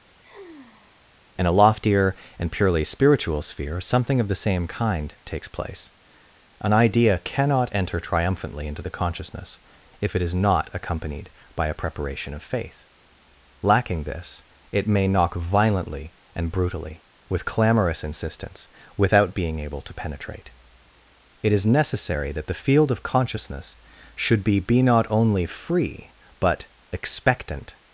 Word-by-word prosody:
In 90 - +2
a 85 - +3
loftier 105 -1 +5 0.2
and 85 -1 -3
purely 85 -3 +2
spiritual 100 - +3
sphere 75 +5 -5
something 125 +6 +2
of 110 -4 0
the 100 - 0
same 90 -3 +1
kind 90 -11 -3
takes - - -7
place: - - -6 0.7
an 105 +1 +1
idea 115 -3 +5
cannot 140 -3 +1
enter 90 -4 -2
triumphantly 85 -4 -3
into 75 - -8
the - - -7
consciousness, 85 -1 -5 0.4
if - - -3
it 90 - +1
is 85 0 -1
not 95 +2 +2
accompanied 80 -4 -7 0.3
by 85 - -1
a 75 - -5
preparation 70 -1 -6
of 75 - -13
faith. - - -7 0.8
Lacking 100 -6 +2
this, 80 +4 -7 0.3
it 100 0 -1
may 100 -2 +3
knock 95 -2 +2
violently 95 +2 0 0.2
and 85 -1 -4
brutally, 90 -4 -4 0.3
with - - -3
clamorous 110 -8 +2
insistence, 75 +1 -2 0.3
without 100 -1 +4
being 80 -4 -3
able 75 -1 -8
to - - -12
penetrate. 75 -3 -11 0.9
It 110 - +2
is 105 0 +3
necessary 110 - +3
that 75 +1 -7
the - - -5
field 145 0 +4
of 105 - -7
consciousness 110 - -2 0.4
should 110 -4 +2
be 100 -2 +3
be 120 +7 +3
not 115 -3 +5
only 105 -5 +3
free, 170 - -4 0.3
but - - 0 0.3
"expectant." - - 0
95 Hz, 135 wpm, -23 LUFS, 85-110 Hz, 0.9 s, loftier